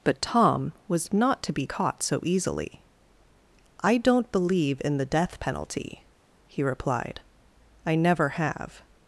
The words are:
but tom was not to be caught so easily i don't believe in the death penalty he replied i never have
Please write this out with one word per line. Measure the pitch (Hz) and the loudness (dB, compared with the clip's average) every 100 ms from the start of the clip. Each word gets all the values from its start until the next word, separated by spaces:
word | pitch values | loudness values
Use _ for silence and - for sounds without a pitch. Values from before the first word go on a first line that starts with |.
but | - 127 | 0 -2
tom | - 233 190 135 139 - - | 0 4 4 4 -4 -8 -4
was | 170 - | -4 0
not | 196 247 - | 0 2 0
to | - | -4
be | 147 | -6
caught | 131 - 180 - | -6 -2 -2 -2
so | - 143 | -2 -2
easily | 165 185 - 73 78 - _ _ _ _ _ _ _ _ _ - | 0 0 0 -4 -6 -12 _ _ _ _ _ _ _ _ _ -2
i | 180 240 | 2 4
don't | 254 247 226 | 4 2 2
believe | 190 175 185 143 131 | -2 2 2 0 0
in | 147 143 | -2 -2
the | |
death | 135 151 180 - | 0 0 -2 -4
penalty | - 143 - - - - _ _ _ _ _ | -6 -6 -6 -8 -8 -16 _ _ _ _ _
he | - | -4
replied | 139 131 - 123 - - - _ _ _ _ _ - | -2 -2 -2 -2 -4 -12 -18 _ _ _ _ _ 0
i | 160 | 2
never | 175 170 143 | 4 4 2
have | - 151 - - - _ _ | 0 -4 -4 -12 -16 _ _